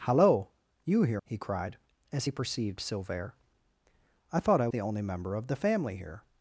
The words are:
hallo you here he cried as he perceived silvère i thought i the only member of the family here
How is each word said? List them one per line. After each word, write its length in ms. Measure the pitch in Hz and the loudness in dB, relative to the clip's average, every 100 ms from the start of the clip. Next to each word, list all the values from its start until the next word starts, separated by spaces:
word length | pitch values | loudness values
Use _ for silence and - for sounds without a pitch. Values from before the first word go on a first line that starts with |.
hallo 440 | - 131 196 117 98 _ _ _ | 4 6 6 6 -2 _ _ _
you 200 | - 214 | 0 2
here 180 | 151 107 | 2 0
he 120 | _ 110 | _ -8
cried 420 | - 95 92 - _ _ _ | -4 -4 -4 -8 _ _ _
as 140 | 143 | -4
he 80 | 143 | -4
perceived 480 | 131 123 - 107 98 | -4 -4 -2 -4 -4
silvère 520 | - 104 92 90 101 - _ _ _ _ _ _ _ _ _ | -6 -6 -4 -6 -6 -12 _ _ _ _ _ _ _ _ _
i 60 | 165 | 0
thought 200 | - 175 | 4 4
i 80 | 117 | 4
the 100 | 117 | 0
only 220 | 104 104 | -2 -2
member 320 | 101 87 90 | -2 -4 -4
of 140 | 104 127 | -4 -4
the 80 | 139 | -2
family 400 | 208 220 127 87 | 0 0 -2 -6
here 260 | 82 87 _ _ | -10 -14 _ _